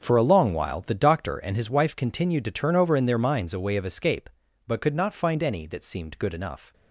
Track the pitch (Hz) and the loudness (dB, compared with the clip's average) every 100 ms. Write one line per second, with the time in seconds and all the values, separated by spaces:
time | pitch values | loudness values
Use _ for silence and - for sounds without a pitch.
0 | - 120 123 190 123 80 73 73 - 104 | 4 4 6 6 4 0 -2 -4 -4 2
1 | 143 160 85 - 95 104 110 139 156 - | 4 4 -2 -6 -4 -4 0 0 0 -2
2 | 123 - 175 160 107 - 147 175 175 143 | -4 -2 -2 0 -2 -2 0 2 4 4
3 | 123 120 123 143 85 95 98 101 92 - | 2 2 2 0 -2 -4 -2 -2 -2 -2
4 | 170 - - _ _ _ - 113 151 147 | -2 -2 -8 _ _ _ -6 -2 -2 -2
5 | 202 - 170 160 151 92 78 87 - - | -4 -2 -2 0 -2 -4 -8 -8 -6 -6
6 | 80 - 101 85 90 67 - _ _ | -8 -4 -4 -4 -8 -10 -18 _ _